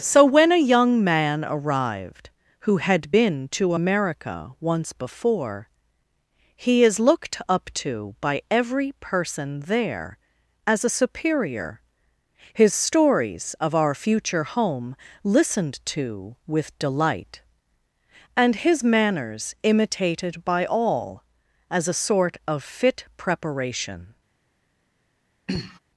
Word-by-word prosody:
So 285 -1 +8
when 305 +4 +7
a 355 - +6
young 245 -5 +5
man 155 -4 +1
arrived 130 - -4 0.3
who 205 -2 +2
had 175 -5 0
been 180 - +2
to 180 +2 0
America 170 - -2
once 165 -1 -2
before, 125 - -4 0.8
he 245 0 +3
is 220 -2 +5
looked 295 +8 +2
up 185 0 0
to 105 -8 -6
by 145 -2 -2
every 255 +5 0
person 150 -6 -4
there 170 - -3 0.5
as 220 -1 +2
a 240 - +2
superior, 255 - -2 0.7
his 215 -4 +5
stories 250 - +2
of 160 +1 -2
our 155 -3 +2
future 180 0 -1
home 145 - -3 0.3
listened 205 - +1
to 115 - -6
with 155 -2 -4
delight, 155 +2 -2 0.9
and 245 -1 +4
his 320 +4 +2
manners 190 - +1
imitated 185 -6 0
by 180 0 0
all, 210 - -2 0.5
as 180 0 -1
a 180 - -1
sort 185 -6 +1
of 150 -3 -3
fit 255 - -1
preparation. 125 - -5
175 Hz, 110 wpm, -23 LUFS, 140-225 Hz, 0.9 s, So